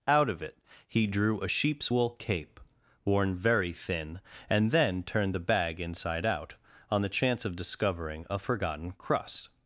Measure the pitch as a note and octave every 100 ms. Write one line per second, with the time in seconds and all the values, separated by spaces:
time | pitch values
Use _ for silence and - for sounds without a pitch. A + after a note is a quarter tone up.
0 | - D3+ C#3 E2 D#2+ - _ - _ A#2
1 | G#2+ G2+ G#2 G#2 G2 - D3+ D3 - B2
2 | A#2+ - - F2+ D2 - - _ _ _
3 | - G2 G2 F2+ G#2+ A2+ F2+ E2 - E2+
4 | D#2 E2+ - - - G#2 A2 D#3 B2+ F2+
5 | F2+ A2 G2 F2+ E2 G#2 E2+ E2 E2+ E2
6 | F2 E2 A2 E2 D#2+ - _ - _ G#2
7 | G2+ - C3 A#2 G#2 F2 F2 - G#2 E2+
8 | D#2+ D#2 E2+ G2 - A2+ F2+ D2+ E2+ -
9 | - D3 - - - _